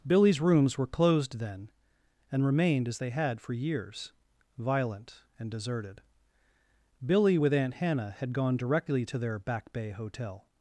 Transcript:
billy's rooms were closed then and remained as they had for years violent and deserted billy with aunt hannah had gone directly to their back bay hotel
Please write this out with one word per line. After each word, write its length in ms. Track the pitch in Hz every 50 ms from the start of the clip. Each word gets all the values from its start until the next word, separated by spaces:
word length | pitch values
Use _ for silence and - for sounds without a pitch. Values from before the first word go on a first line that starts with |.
| _
billy's 360 | 135 175 196 202 208 180 135
rooms 360 | 156 180 175 151 139 131 -
were 100 | - 131
closed 520 | - - - 170 170 165 156 139 - - 110
then 300 | 113 104 98 95 101 - _ _ _ _ _ _ _ _ _ _ _ _
and 140 | 135 135 135
remained 420 | 139 135 151 175 180 151 131 123
as 120 | 120 117
they 120 | - 131 123
had 320 | 120 156 160 135 117 110
for 120 | - - 123
years 580 | 117 131 160 160 123 95 95 101 - - - _ _ _ _ _ _ _ _ _
violent 640 | - 113 127 135 135 131 117 104 101 117 - - - _ _ _ _
and 100 | 117 113
deserted 520 | 113 113 104 123 123 117 104 98 95 - _ _ _ _ _ _ _ _ _ _ _ _ _ _ _ _ _ _ _ _ 123
billy 340 | 127 180 208 208 196 185
with 180 | 160 147 143
aunt 220 | 143 143 135 131 123
hannah 400 | - 175 170 156 131 107 101 101 -
had 140 | 135 127
gone 240 | 127 135 131 131 127
directly 480 | 120 123 123 143 165 - - 143 127 120
to 140 | - - 120
their 200 | 120 117 110 104
back 320 | - - 120 110 _ -
bay 200 | - 120 110 107
hotel 560 | 98 110 113 107 - - 123 104 92 104 _ _ _ _